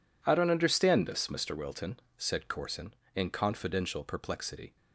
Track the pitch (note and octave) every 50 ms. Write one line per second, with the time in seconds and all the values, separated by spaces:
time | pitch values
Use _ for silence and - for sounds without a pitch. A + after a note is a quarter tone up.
0 | _ _ _ _ _ C#3+ D3+ F3 F3 E3+ E3+ E3 E3+ D#3 - - - F#3 F3 A#2
1 | E2+ - - - - - C#2 C2 - - D#2 D2+ D2 C#2 C#2+ - E2 F2+ A#2+ -
2 | _ _ _ _ - - F#2+ D#2 - _ - - - - - - - G2 - _
3 | _ _ _ G2 F#2+ F2 - - G#2 G#2 G2 - - F2+ F2 F#2+ F2+ - - D#2
4 | C#2+ - - E2+ - - F2 - - - - - - - _ _ _ _